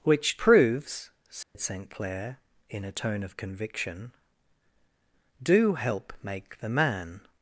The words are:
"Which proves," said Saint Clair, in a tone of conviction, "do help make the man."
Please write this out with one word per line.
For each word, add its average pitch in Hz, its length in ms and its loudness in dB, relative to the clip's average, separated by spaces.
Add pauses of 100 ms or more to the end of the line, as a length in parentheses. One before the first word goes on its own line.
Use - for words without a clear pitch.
"Which 151 320 2
proves," 147 760 4 (180)
said - 320 -16
Saint 95 300 -8
Clair, 101 480 -8 (280)
in 101 160 -8
a 98 80 -8
tone 104 300 -4
of 95 160 -10
conviction, 98 760 -10 (1300)
"do 196 340 4
help 113 380 -4 (100)
make 98 360 -10
the 113 100 -6
man." 104 580 -2 (140)